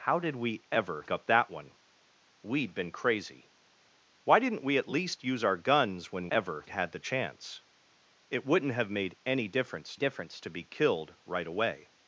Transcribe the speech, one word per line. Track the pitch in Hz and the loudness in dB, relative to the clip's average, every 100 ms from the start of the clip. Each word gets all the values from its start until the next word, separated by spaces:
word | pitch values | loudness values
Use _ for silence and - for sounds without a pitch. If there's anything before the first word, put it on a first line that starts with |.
How | - 165 | 2 2
did | 170 | 0
we | 131 117 107 _ | -2 -4 -4 _
ever | 113 90 78 - | -2 0 -8 -4
up | 87 - | -4 4
that | 113 - | 4 4
one? | 80 71 _ _ _ _ _ _ _ | -6 -14 _ _ _ _ _ _ _
We'd | 98 139 113 | -4 -4 -2
been | 87 87 | -4 -8
crazy. | - 127 110 90 65 _ _ _ _ _ _ _ _ | -2 0 0 -4 -16 _ _ _ _ _ _ _ _
Why | - 185 | 4 6
didn't | 254 220 | 6 0
we | 135 135 | 2 2
at | - | 2
least | 139 180 - | -2 -2 -4
use | - 127 | -2 2
our | 110 | 2
guns | 92 90 147 117 90 82 | 2 4 4 4 -2 -6
when | 92 87 | -6 0
ever | 113 90 76 - | 0 0 -8 -6
had | 98 87 | -4 -4
the | 80 | -4
chance? | - 131 92 60 - - _ _ _ _ _ _ _ | -4 -4 -4 -8 -14 -14 _ _ _ _ _ _ _
It | 131 | -6
wouldn't | 135 175 143 | 2 2 2
have | 120 104 | 0 0
made | 101 92 - | 0 -2 -4
any | 127 135 107 | -2 0 0
difference | 131 127 82 - | -2 -2 -8 -12
difference | - 139 - 82 - | -4 -4 -2 -12 -10
to | 101 | -10
be | 85 | -10
killed | 82 - 147 87 78 - - | -12 0 2 2 -4 -14 -6
right | 90 82 | -4 -2
away. | 90 110 71 76 _ | 0 -2 -2 -16 _